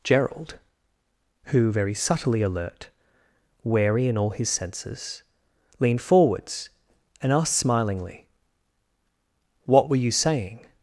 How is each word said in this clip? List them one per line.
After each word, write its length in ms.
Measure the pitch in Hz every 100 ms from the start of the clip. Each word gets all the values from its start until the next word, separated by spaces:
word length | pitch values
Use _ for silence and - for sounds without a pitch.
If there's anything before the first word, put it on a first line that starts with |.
Gerald, 540 | - 131 135 - 160 - _ _ _ _ _ _ _ _
who 260 | - 131 113
very 220 | 107 101
subtly 480 | 104 - 165 131 113
alert, 480 | 101 90 85 - - _ _ _ _ _ _ _
wary 440 | 117 110 104 110 127
in 100 | 107
all 140 | 104
his 180 | - 113
senses, 760 | - 87 - - - - - _ _ _ _ _ _
leaned 220 | 123 120
forwards 680 | - 185 151 92 - - - _ _ _ _ _
and 120 | 131
asked 220 | 143 165
smilingly: 720 | - 131 117 107 95 90 - _ _ _ _ _ _ _ _ _ _ _ _ _ _
"What 240 | - 131 131
were 60 | 135
you 140 | 120
saying?" 540 | - 160 147 95 113 - _